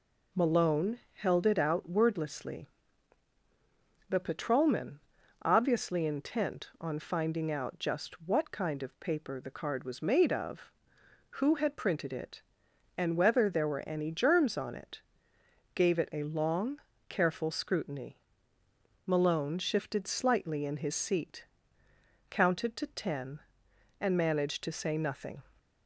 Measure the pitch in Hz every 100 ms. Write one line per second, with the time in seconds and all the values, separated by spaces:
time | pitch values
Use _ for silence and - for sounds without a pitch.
0 | _ _ _ 185 170 165 165 151 190 240
1 | _ - 196 180 208 190 151 175 - 185
2 | 233 208 147 - 127 120 - _ _ _
3 | _ _ _ _ _ _ _ _ _ _
4 | _ 185 185 160 - 247 320 170 127 143
5 | _ _ _ _ - 196 247 240 - 180
6 | 160 147 - 240 185 - - _ 165 151
7 | - 170 160 165 160 147 127 - 151 123
8 | - - 165 233 - - 175 143 131 _
9 | - 156 - 135 131 - 151 135 143 123
10 | 160 294 294 127 82 - - _ _ _
11 | _ _ _ - 277 302 294 - 208 156
12 | 135 135 - - _ _ _ _ _ -
13 | 175 165 190 240 208 170 151 143 - 156
14 | 156 160 269 349 277 - 127 - - -
15 | _ _ _ _ _ _ _ - 175 170
16 | - 151 147 156 156 170 226 285 _ _
17 | _ - 170 - 160 - - 170 - 143
18 | 117 - _ _ _ _ _ _ _ _
19 | - 185 180 165 143 175 - 202 - 208
20 | - - 254 240 - 151 143 143 147 -
21 | - 185 - - - _ _ _ _ _
22 | _ _ _ - 180 180 233 - 285 -
23 | 190 143 127 147 _ _ _ _ _ _
24 | 202 180 165 151 143 - - - 165 156
25 | 151 135 - 143 - _ _ _